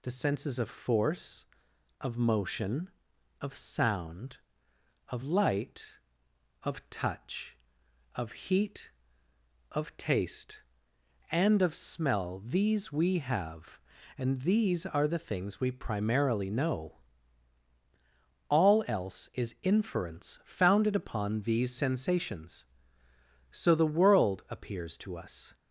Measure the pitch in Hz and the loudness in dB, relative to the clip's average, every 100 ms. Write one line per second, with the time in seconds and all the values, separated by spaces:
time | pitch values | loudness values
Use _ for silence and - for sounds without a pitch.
0 | - 123 147 143 147 127 110 - - 110 | -6 -2 -2 -2 -2 -2 -4 -6 0 2
1 | 117 175 - - - _ _ _ _ _ | 2 -2 -8 -14 -18 _ _ _ _ _
2 | 135 117 117 110 95 - 98 131 190 _ | -6 0 2 4 0 -2 -2 -2 -6 _
3 | _ _ _ _ 139 - - - 120 98 | _ _ _ _ -10 -6 -6 0 2 2
4 | 82 85 131 - _ _ _ _ _ _ | -4 -10 -12 -14 _ _ _ _ _ _
5 | - 123 135 185 175 98 120 - - - | -8 -8 -2 2 2 0 -2 -12 -16 -20
6 | _ _ _ _ _ _ 143 135 _ - | _ _ _ _ _ _ -6 -6 _ -4
7 | 107 85 - - - _ _ _ _ _ | -4 -4 -10 -12 -12 _ _ _ _ _
8 | _ - 117 - - 185 208 - - _ | _ -8 -8 -8 0 0 0 -6 -18 _
9 | _ _ _ _ _ _ _ 151 151 - | _ _ _ _ _ _ _ -6 -6 -8
10 | - 127 90 - - - _ _ _ _ | 0 0 0 -6 -12 -16 _ _ _ _
11 | _ _ - 165 202 208 180 - - - | _ _ -4 2 4 4 2 0 -6 -2
12 | 151 104 90 95 107 170 214 214 - 147 | 0 0 -2 -6 -2 0 2 0 -2 0
13 | 175 180 127 110 80 80 - - _ - | 2 0 0 -2 -2 -10 -16 -20 _ -20
14 | - - 131 135 139 220 208 175 170 143 | -20 -4 -2 0 2 2 2 0 0 0
15 | 151 165 - 95 98 - 127 127 - 104 | 2 0 -4 -4 -4 -2 -4 -2 -4 0
16 | 107 127 143 107 95 113 160 95 80 - | 2 2 2 0 0 0 0 -2 -6 -14
17 | _ _ _ _ _ _ _ _ _ _ | _ _ _ _ _ _ _ _ _ _
18 | _ _ _ _ _ 147 190 214 170 104 | _ _ _ _ _ 4 6 6 2 -2
19 | 92 - - - 117 - 185 214 208 110 | -4 -8 -8 -4 -4 -2 2 2 2 -2
20 | 87 80 - - - - 180 208 214 190 | -2 -6 -12 -14 -18 4 6 6 4 0
21 | - 110 104 110 104 113 123 - 135 131 | -2 -2 0 -2 0 0 0 0 0 0
22 | 151 180 - 85 80 - - _ _ _ | 0 0 -2 -8 -10 -16 -18 _ _ _
23 | _ _ _ _ _ - 175 156 156 156 | _ _ _ _ _ -2 2 4 4 4
24 | 190 196 110 98 - - - 95 85 - | 6 6 4 0 -8 -12 -8 -6 -6 -8
25 | 98 85 82 - - _ _ | -8 -10 -10 -12 -14 _ _